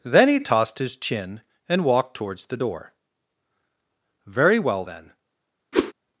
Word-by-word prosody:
Then -, -, +7 dB
he 285 Hz, 0 st, +4 dB
tossed 110 Hz, -, 0 dB
his 130 Hz, -1 st, -5 dB
chin 105 Hz, -4 st, -5 dB, 0.3 s
and 180 Hz, +1 st, +1 dB
walked 130 Hz, 0 st, +2 dB
towards 95 Hz, -4 st, -9 dB
the -, -, -7 dB
door. -, -, -6 dB, 1.3 s
"Very 215 Hz, -, +4 dB
well, 100 Hz, -, -1 dB
then! 90 Hz, -2 st, -15 dB
120 Hz, 125 wpm, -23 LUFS, -, 1.3 s, Then